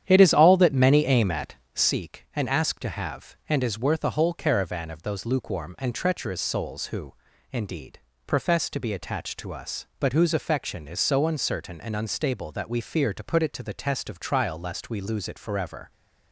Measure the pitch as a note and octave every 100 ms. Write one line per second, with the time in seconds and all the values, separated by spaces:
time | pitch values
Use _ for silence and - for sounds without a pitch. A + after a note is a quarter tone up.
0 | - F#3 F#3+ D3+ D#3+ F#3 F3 C3 B2+ D3
1 | D3 B2+ G2 D#2 C#2 - _ - - B2
2 | E2 - _ - C3 C#3 D#3+ - A#2 F2+
3 | F2+ C3 - - - D3 B2+ G#2 B2+ D#3+
4 | C3 G#2+ E3 E3 D#3+ A2 F2+ F2 D#2+ D2+
5 | G#2+ G2+ A#2 C3 - F#2 D#2 F2+ C3 B2
6 | F#3 F3+ A2 F#2+ - G#2+ D#2 C#2 - G#2
7 | C#2+ _ _ _ _ B2 G2+ E2 - -
8 | _ _ - C#3 - E3+ - C3+ A2+ G2
9 | - G2 - - G2 D2+ - - - _
10 | C3+ C#3+ E3+ D#3 - D3 - F2 D2 E2+
11 | - C#3 D#3 D#3 - F#2 - F2 A2+ G#2+
12 | G#2+ - D3+ A2 D#2 F2 F2 A#2+ - E3
13 | B2+ - - E3+ D#3+ - A2 - C#3+ C3+
14 | - - - C3+ G#2 D#2+ F2 F2 - G#2+
15 | G2 A2 - - - G2+ F2+ - - _
16 | _ _ _